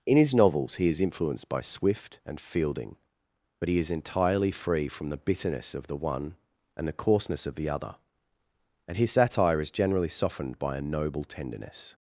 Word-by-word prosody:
In 135 - +5
his 150 -3 +7
novels 85 - +5
he 90 - +2
is 80 -2 +2
influenced 95 -3 -2
by - - -3
Swift 100 +3 +1
and - - -10
Fielding, 75 -5 -4 0.6
but 85 - -3
he 90 0 +2
is 85 0 0
entirely 95 +4 +1
free 80 -6 -1
from 75 +2 -8
the 75 - -6
bitterness - - -1
of - - -9
the 70 - -5
one 75 +2 -5 0.4
and 80 - -5
the - - -3
coarseness 105 -2 +1
of - - -7
the 75 0 -4
other, 75 -1 -6 0.9
and 85 - -8
his 115 0 +5
satire 115 -10 +5
is 75 - -4
generally 95 -5 +1
softened 65 -3 0
by 70 -1 -3
a - - -7
noble 75 0 -3
tenderness. - - -7
85 Hz, 185 wpm, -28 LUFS, 75-95 Hz, 0.9 s, his